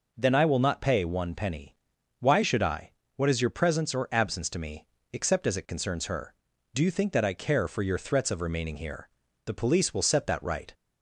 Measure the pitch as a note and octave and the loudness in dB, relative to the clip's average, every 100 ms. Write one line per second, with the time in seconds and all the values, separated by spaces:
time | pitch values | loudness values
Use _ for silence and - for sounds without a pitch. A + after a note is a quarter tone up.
0 | _ - B2+ C3+ D#3+ C3 C3+ - C3+ A#2 | _ 0 2 4 4 4 4 2 2 2
1 | E2+ F2+ F2 D#2+ G#2 D#2 C#2+ _ _ _ | 2 -2 -2 -4 -4 -4 -12 _ _ _
2 | _ _ B2 E3+ A3 A2+ F2+ D#2 - _ | _ _ 2 4 2 2 0 -2 -10 _
3 | _ - C#3 B2 A#2+ - F3 D#3 D#3 C3 | _ -2 0 2 0 2 2 2 -2 -4
4 | B2+ A#2 G2+ F2+ E2 F2 D#2 D2+ _ _ | 0 0 0 -2 -6 -6 -6 -10 _ _
5 | _ A#2+ - C#3+ B2+ F#2+ - E2+ G2+ E2+ | _ -6 0 0 0 -4 -6 -6 -4 -4
6 | - E2 - _ _ _ _ B2+ F3 - | -4 -6 -8 _ _ _ _ 0 0 0
7 | G3+ B2+ G#2+ F2+ - C#3+ E2+ - F#2+ F2+ | 0 2 0 -2 0 0 0 -2 0 -2
8 | - C3+ - F2 E2+ E2 D#2+ D2+ D#2 - | 0 0 0 -2 -2 -2 -4 -6 -8 -10
9 | - _ _ _ - G#2+ A#2 F3 F3 G2+ | -14 _ _ _ -10 -2 2 2 2 0
10 | - D3+ - D#2+ - D2+ - - _ _ | 0 0 0 -4 -4 -6 -8 -20 _ _